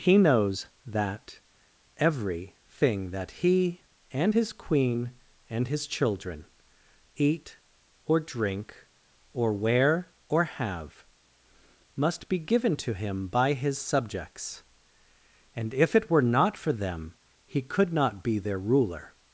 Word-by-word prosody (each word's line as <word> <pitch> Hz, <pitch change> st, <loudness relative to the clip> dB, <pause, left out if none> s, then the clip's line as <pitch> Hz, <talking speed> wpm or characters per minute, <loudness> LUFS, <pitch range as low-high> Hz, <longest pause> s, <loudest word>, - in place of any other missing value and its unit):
He 185 Hz, +2 st, +7 dB
knows 110 Hz, -, +5 dB, 0.2 s
that 105 Hz, -5 st, -5 dB, 0.6 s
every 100 Hz, -, -1 dB, 0.2 s
thing 100 Hz, -10 st, 0 dB
that 95 Hz, -1 st, -6 dB
he, 180 Hz, 0 st, +3 dB, 0.3 s
and 170 Hz, +11 st, +2 dB
his 220 Hz, 0 st, +2 dB
queen, 125 Hz, -4 st, 0 dB, 0.4 s
and 120 Hz, +2 st, -2 dB
his 150 Hz, +1 st, -2 dB
children 95 Hz, -, -2 dB, 0.7 s
eat, 150 Hz, +2 st, 0 dB, 0.5 s
or 160 Hz, +1 st, +3 dB
drink, 110 Hz, -9 st, -4 dB, 0.6 s
or 115 Hz, -3 st, 0 dB
wear, 130 Hz, -, +3 dB, 0.2 s
or 165 Hz, +3 st, +4 dB
have 90 Hz, -, -7 dB, 0.9 s
must 160 Hz, +4 st, -1 dB
be 185 Hz, -, +1 dB
given 225 Hz, -, +1 dB
to 120 Hz, -, -3 dB
him 95 Hz, -2 st, -5 dB
by 125 Hz, +9 st, +3 dB
his 140 Hz, +1 st, -2 dB
subjects, 110 Hz, -, -4 dB, 0.9 s
and 110 Hz, -1 st, -5 dB
if 160 Hz, +9 st, +3 dB
it 220 Hz, -5 st, +4 dB
were 160 Hz, -3 st, +7 dB
not 130 Hz, -, +3 dB
for 155 Hz, -, -1 dB
them 85 Hz, -, -6 dB, 0.3 s
he 140 Hz, -, -2 dB
could 175 Hz, +7 st, +1 dB
not 130 Hz, -, +1 dB
be 110 Hz, +1 st, 0 dB
their 100 Hz, -1 st, -3 dB
ruler. 105 Hz, -, +1 dB
125 Hz, 125 wpm, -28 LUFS, 100-155 Hz, 0.9 s, He